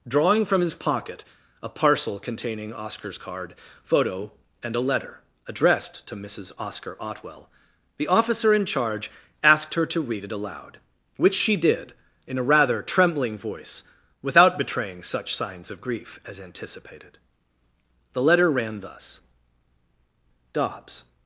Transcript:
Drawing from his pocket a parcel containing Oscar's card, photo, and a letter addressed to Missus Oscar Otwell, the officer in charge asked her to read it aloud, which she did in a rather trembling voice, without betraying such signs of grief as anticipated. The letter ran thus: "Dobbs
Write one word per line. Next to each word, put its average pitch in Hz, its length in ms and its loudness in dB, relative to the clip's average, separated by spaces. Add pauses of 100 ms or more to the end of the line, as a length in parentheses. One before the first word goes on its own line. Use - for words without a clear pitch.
Drawing 175 380 4
from 190 160 2
his 170 120 0
pocket 117 500 -4 (380)
a - 80 -8
parcel 131 480 2
containing 107 560 -6
Oscar's 107 460 -10
card, 90 340 -8 (300)
photo, 107 480 0 (320)
and 117 120 -6
a 120 60 0
letter 131 400 -2 (260)
addressed 135 600 0
to - 80 -8
Missus 101 420 -8
Oscar 98 420 -8
Otwell, 90 500 -10 (480)
the 151 100 -2
officer 220 460 4
in 208 120 2
charge 110 460 -2 (320)
asked 151 320 6
her 165 120 2
to 165 140 0
read 113 220 -4
it 98 80 -8
aloud, 101 480 -8 (380)
which 208 180 4
she 220 200 4
did 147 380 2 (340)
in 131 120 -4
a 127 40 -2
rather 131 380 4
trembling 143 560 2
voice, 98 460 -8 (400)
without 175 340 6
betraying 104 460 -4
such - 320 -4
signs 95 360 -8
of 98 120 -12
grief 113 460 -6
as 98 120 -12
anticipated. - 800 -12 (960)
The 127 100 -2
letter 170 280 6
ran 110 300 -2
thus: - 400 -12 (1300)
"Dobbs - 520 -4 (200)